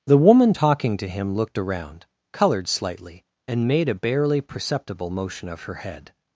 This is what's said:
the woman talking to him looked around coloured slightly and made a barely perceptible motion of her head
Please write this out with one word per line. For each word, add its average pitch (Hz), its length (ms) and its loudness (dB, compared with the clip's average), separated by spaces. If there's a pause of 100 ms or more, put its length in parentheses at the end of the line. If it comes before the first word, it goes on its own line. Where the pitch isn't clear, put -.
the 143 100 8
woman 220 380 8
talking 143 440 0
to 95 120 -8
him 98 260 -6
looked 107 240 -4
around 85 460 -8 (260)
coloured 110 380 0
slightly 87 560 -8 (240)
and 120 180 0
made 151 220 0
a 107 60 -2
barely 143 500 -2
perceptible 98 680 -8
motion 92 400 -8
of 85 140 -12
her 104 180 -12
head 76 320 -14 (220)